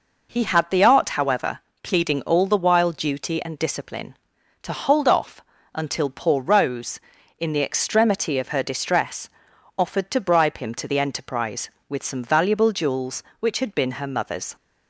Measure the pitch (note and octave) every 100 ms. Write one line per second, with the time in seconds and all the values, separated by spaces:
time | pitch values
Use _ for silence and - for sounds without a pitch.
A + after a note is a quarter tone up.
0 | _ _ _ A#3+ G#3+ F3 E3 F#3 G#3 C4+
1 | - - C#3 B2+ - - _ _ - F3+
2 | E3 C#3+ - E3+ F#3+ G3+ F3 F3 F3 D#3+
3 | D3+ C#3 - E3 E3 D#3+ D3+ - - A2
4 | A2 - _ _ _ _ - D#3+ - D4+
5 | C4 - - - _ _ _ - D#3 -
6 | C#3+ - E3+ C#3 C3 G#3 D3+ B2 A#2+ -
7 | _ _ _ _ E3 D3 C#3+ - - G#3+
8 | A3+ G3 - C3+ B2 D3 C3 C3 - F3+
9 | B2+ - - _ _ _ _ - F3+ G3
10 | F#3+ C4 F#3 E3+ D#3 - A2+ A#2 A#2 C#3
11 | C#3+ - - B2 A2+ A#2+ - _ _ C#3
12 | - C3 A#2+ D#3 F#3 G#3 A3 G3+ D#3 C3
13 | B2+ - _ _ A#3 - B3+ - C3 B2
14 | C#3 B2+ G#2 E2+ - - _ _